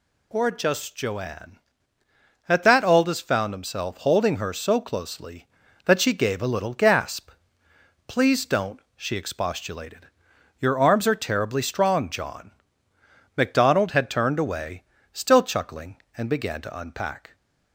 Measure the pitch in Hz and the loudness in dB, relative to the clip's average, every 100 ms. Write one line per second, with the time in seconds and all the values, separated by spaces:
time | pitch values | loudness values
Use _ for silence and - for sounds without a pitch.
0 | _ _ _ 220 233 233 156 139 - - | _ _ _ -2 -2 0 -4 -2 -8 -8
1 | 120 104 87 73 82 92 _ _ _ _ | -6 -6 -10 -12 -18 -20 _ _ _ _
2 | _ _ _ _ - 175 208 254 190 170 | _ _ _ _ 0 4 6 6 6 6
3 | 170 165 - 117 107 98 92 101 90 - | 4 -4 -2 -2 0 -6 -8 -6 -6 -2
4 | 139 175 220 123 101 92 - 233 - 98 | 2 4 2 -2 -4 -4 0 0 0 -8
5 | 82 - - 87 _ _ _ _ - 190 | -6 -14 -14 -16 _ _ _ _ 0 2
6 | 254 196 113 95 123 113 107 123 214 165 | 2 2 0 0 -2 -2 -4 2 4 4
7 | - - _ _ _ _ _ _ _ _ | 0 -12 _ _ _ _ _ _ _ _
8 | - - 262 262 - 117 95 107 _ _ | -8 0 2 2 0 -2 -2 -10 _ _
9 | - 104 - - 92 85 - 82 80 - | -6 -6 -6 -6 -6 -4 -10 -12 -14 -18
10 | - _ _ _ _ _ 131 131 139 208 | -20 _ _ _ _ _ -2 2 4 4
11 | 220 214 - 104 107 131 127 - 190 185 | 2 -2 -2 -2 -2 -4 -4 0 0 0
12 | 95 - 73 - - _ _ _ _ _ | -2 -8 -10 -12 -20 _ _ _ _ _
13 | _ _ _ - 131 - 123 165 208 143 | _ _ _ -2 2 6 6 4 4 0
14 | 123 - 120 151 139 82 78 95 _ _ | 0 0 0 0 -2 -4 -8 -12 _ _
15 | _ - - 165 - 101 85 80 85 104 | _ -12 4 4 4 -4 -4 -12 -14 -18
16 | _ - 117 147 92 78 - 87 85 - | _ -8 -4 -2 -4 -8 -10 -12 -12 -8
17 | 87 - - _ _ _ _ | -8 -8 -18 _ _ _ _